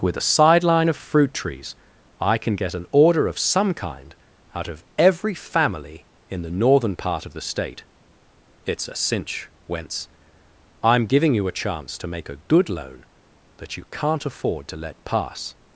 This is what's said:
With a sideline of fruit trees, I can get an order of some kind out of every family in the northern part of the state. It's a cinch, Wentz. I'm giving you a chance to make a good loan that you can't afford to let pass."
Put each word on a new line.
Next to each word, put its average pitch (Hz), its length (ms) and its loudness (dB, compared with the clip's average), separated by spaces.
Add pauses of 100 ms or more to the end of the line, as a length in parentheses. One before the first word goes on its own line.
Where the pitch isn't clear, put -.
With 90 160 0
a - 40 -6
sideline 165 680 4
of 156 80 -2
fruit 143 340 2
trees, 67 440 -10 (440)
I 101 200 2
can 107 160 0
get 92 180 -2
an 87 180 -8
order 151 360 6
of 82 100 -4
some 196 380 0
kind 69 400 -10 (400)
out 85 120 -4
of 78 160 -12 (140)
every 180 380 4
family 82 720 -2 (200)
in 92 140 -4
the 85 80 -6
northern 113 460 4
part 85 320 -4
of 80 60 -14
the 78 80 -10
state. - 420 -8 (840)
It's - 220 -4
a - 80 -12
cinch, - 540 -4 (180)
Wentz. - 400 -8 (760)
I'm 120 220 4
giving 139 300 2
you 98 120 0
a 90 40 -2
chance 82 480 -6
to - 80 -8
make 85 220 -8
a 73 180 -12
good 175 200 4
loan 67 380 -8 (520)
that - 200 -12
you - 140 -14
can't 151 340 -2
afford 90 440 -4
to - 60 -10
let 78 300 -10
pass." - 500 -4 (200)